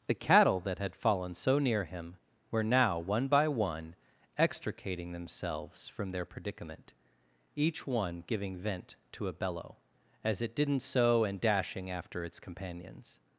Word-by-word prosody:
The - - +3
cattle 95 - +7
that 95 0 -3
had 100 -2 -3
fallen 90 -5 +1
so 130 +9 +3
near 115 -8 +2
him, 85 +1 -10 0.3
were 110 -1 +1
now 110 -5 +4
one 105 +10 0
by 145 +2 +6
one 85 - -2 0.4
extricating 90 -2 -1
themselves 85 0 -6
from 100 -3 -6
their 90 -1 -3
predicament, - - -10 0.6
each 155 +2 0
one 95 -10 -2
giving 100 -5 -3
vent 95 -1 -5 0.2
to - - -5
a - - -2
bellow - - -5 0.5
as 110 -1 0
it 115 0 -3
didn't 145 -3 +2
so 120 -2 +4
and 100 -2 -2
dashing 95 -4 +1
after 90 -1 -6
its 85 - -8
companions. 90 -6 -11
100 Hz, 150 wpm, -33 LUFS, 90-115 Hz, 0.6 s, cattle